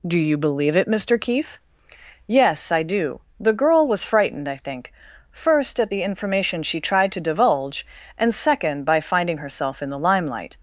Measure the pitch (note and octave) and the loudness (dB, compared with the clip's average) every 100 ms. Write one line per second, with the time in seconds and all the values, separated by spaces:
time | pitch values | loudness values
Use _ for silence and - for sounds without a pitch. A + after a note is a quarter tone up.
0 | F3 E3+ D#3 D3+ D3 C#3+ D3 E3 G3+ G#3+ | 0 0 0 0 0 0 2 2 2 0
1 | - A#3+ - B3 - - _ _ _ - | 0 0 0 -4 -4 -14 _ _ _ -20
2 | - - - B3 A3+ D3+ - E3 D#3+ G3+ | -20 -20 0 4 4 2 0 0 0 -2
3 | D3+ B2+ _ _ A3 G#3+ D4 E4 D4 G3+ | -2 -6 _ _ 0 2 4 4 4 0
4 | - A3 F#3+ - C#3+ C#3 - B2+ - _ | 2 2 2 -2 -8 -8 -10 -10 -14 _
5 | - - _ - E4 D4+ C4 - G#3+ G3 | -20 -20 _ -2 2 2 2 -2 -2 -2
6 | G3 F#3+ G3+ G3 F#3 E3+ D#3 D#3+ - F#3+ | -4 -4 -2 -2 -2 -4 -4 -4 0 2
7 | G3 G3 D#3+ D#3+ A#3+ C#3+ C3+ - - - | 2 0 -4 2 2 2 -2 -10 -12 -20
8 | - - A#3 A3+ D4+ C#4+ D#3 C#3+ C#3 D#3 | -20 -2 0 2 0 0 -2 -2 0 0
9 | - F3+ F3 D#3 C#3+ - C#3 C#3 C#3 C#3 | 2 -2 0 -4 -4 -4 -4 -4 -8 -2
10 | E3+ F#3+ D#3+ A2+ D#2+ - | 2 2 0 -6 -10 -16